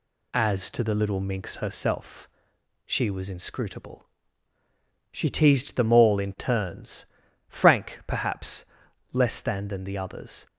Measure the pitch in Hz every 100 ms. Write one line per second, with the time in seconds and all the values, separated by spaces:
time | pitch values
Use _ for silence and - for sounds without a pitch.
0 | _ _ _ 123 110 98 - - 110 107
1 | 104 98 98 95 - - 104 - 120 98
2 | - - - _ _ _ _ _ _ -
3 | 113 95 95 90 - - 107 - - -
4 | _ _ _ _ _ _ _ _ _ _
5 | _ - 143 - 151 135 - - 113 117
6 | 113 101 98 - - 117 95 87 104 -
7 | - _ _ _ _ - 175 120 - -
8 | - 120 110 - - - - - _ _
9 | _ 127 120 - - 98 101 98 95 98
10 | 92 - - - -